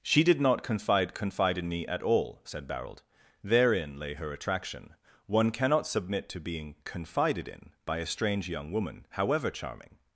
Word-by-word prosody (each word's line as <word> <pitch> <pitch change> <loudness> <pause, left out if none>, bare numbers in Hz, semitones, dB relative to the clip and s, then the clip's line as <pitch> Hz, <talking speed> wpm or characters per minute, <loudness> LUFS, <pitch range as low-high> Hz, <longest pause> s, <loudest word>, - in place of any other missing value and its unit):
"She 155 - +6
did 170 -4 +6
not 130 -3 +4
confide 100 -5 +2
confide 95 -3 0
in 85 -1 -4
me 85 -1 -3
at - - -4
all," - - +1
said - - -9
Barold. - - -8 0.4
"Therein 100 - +4
lay 75 0 -6
her 75 -1 -6
attraction. 70 - -5 0.3
One 110 +2 +4
cannot 130 +7 +3
submit 100 0 -2
to 90 - -7
being 80 -3 -7
'confided 85 -1 -1
in' - - -15
by 80 +1 -2
a 85 0 -3
strange 100 -4 -1
young 75 -2 -6
woman, 105 -1 -4
however - - +1
charming. - - -10
95 Hz, 170 wpm, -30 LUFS, 85-110 Hz, 0.4 s, She